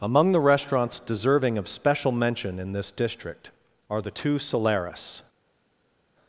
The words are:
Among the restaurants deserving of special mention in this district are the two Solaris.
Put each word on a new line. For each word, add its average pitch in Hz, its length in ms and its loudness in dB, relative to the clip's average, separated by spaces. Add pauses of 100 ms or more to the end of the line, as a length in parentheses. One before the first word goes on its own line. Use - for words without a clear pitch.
Among 143 280 4
the 180 80 4
restaurants 139 600 2
deserving 117 600 0
of 95 80 -6
special - 440 0
mention 117 480 -2
in 95 120 -6
this 101 200 -4
district - 600 -6 (380)
are 107 120 -2
the 101 100 -8
two 147 300 -2
Solaris. 107 840 -2 (1040)